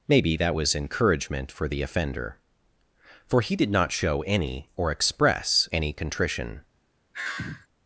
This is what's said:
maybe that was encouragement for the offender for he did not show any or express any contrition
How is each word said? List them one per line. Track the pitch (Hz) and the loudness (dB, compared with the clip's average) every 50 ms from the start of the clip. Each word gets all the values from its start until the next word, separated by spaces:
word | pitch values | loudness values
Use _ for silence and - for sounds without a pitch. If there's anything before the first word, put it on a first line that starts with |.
| _ | _
maybe | - 143 131 80 82 80 | 4 4 4 6 4 2
that | 78 87 87 78 | 2 2 0 0
was | 80 76 - - | 0 0 0 0
encouragement | 76 73 71 - - 117 104 85 71 - - 76 69 67 - | -2 -4 -4 -2 2 4 4 4 4 0 -6 -6 -6 -6 -8
for | - - 80 | -6 -6 -4
the | 71 71 69 | -2 -2 -2
offender | 69 - - 90 80 71 65 64 60 57 - _ _ _ _ _ _ _ _ _ _ _ _ _ _ - - - _ | -4 -2 -2 -2 -2 -2 -4 -6 -8 -10 -12 _ _ _ _ _ _ _ _ _ _ _ _ _ _ -20 -20 -20 _
for | _ - 123 | _ 2 2
he | 107 - 196 | 2 2 0
did | 196 143 104 | 0 2 2
not | 101 98 87 - | 4 2 2 2
show | - - - 82 73 71 76 | 0 -2 0 0 0 0 0
any | 92 104 101 78 65 64 67 - _ _ | 0 0 0 0 0 -4 -8 -10 _ _
or | - 87 80 | -2 -2 -2
express | 78 - - - - - 147 135 82 - - - - - - - | 0 0 -2 -4 0 2 2 2 2 0 -2 0 0 0 0 0
any | - 82 78 76 71 | 0 -2 -2 -2 -4
contrition | - - 76 73 - 92 76 - - 62 58 53 - - _ _ _ _ _ _ _ _ _ _ - - - - - - - 156 - - _ _ _ _ | -4 -6 -6 -2 -2 -2 -2 -2 -6 -6 -8 -10 -14 -18 _ _ _ _ _ _ _ _ _ _ -10 -10 -8 -8 -8 -8 -8 -10 -12 -16 _ _ _ _